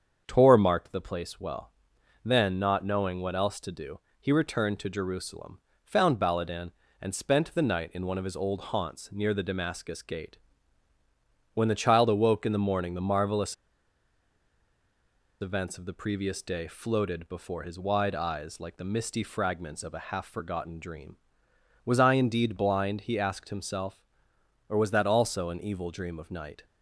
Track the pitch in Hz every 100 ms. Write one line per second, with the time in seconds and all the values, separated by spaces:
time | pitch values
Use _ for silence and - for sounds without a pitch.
0 | _ _ - - 131 120 95 85 - 95
1 | - 90 87 - 92 65 - _ _ _
2 | _ _ 110 123 98 92 98 98 98 101
3 | 95 90 92 92 101 - - 82 71 90
4 | _ _ - 151 156 - 107 101 98 98
5 | 92 92 - 82 - 101 _ _ _ 208
6 | 185 113 90 87 85 85 87 _ _ _
7 | 98 - - 139 165 - 139 87 80 90
8 | 92 95 92 82 98 98 - 107 82 -
9 | - 101 104 101 92 92 87 87 - 82
10 | - 80 78 - _ _ _ _ _ _
11 | _ _ _ _ _ - 113 107 - 113
12 | 117 104 113 107 113 104 101 92 87 90
13 | 95 98 101 104 95 - _ _ _ _
14 | _ _ _ _ _ _ _ _ _ _
15 | _ _ _ _ 95 98 92 - 90 90
16 | 107 101 98 92 - 87 82 - 117 107
17 | 98 85 82 90 - 85 87 85 95 101
18 | 101 80 85 78 76 - 85 - 92 110
19 | - 117 104 - 95 85 85 76 85 78
20 | - 95 - - 82 85 85 82 87 78
21 | 71 - _ _ _ _ _ _ - 120
22 | 127 135 127 117 117 101 101 98 98 104
23 | - 110 98 95 - 101 - 98 95 -
24 | _ _ _ _ _ _ _ 107 107 107
25 | 101 113 113 98 85 85 101 95 87 85
26 | 87 82 80 87 76 - _ _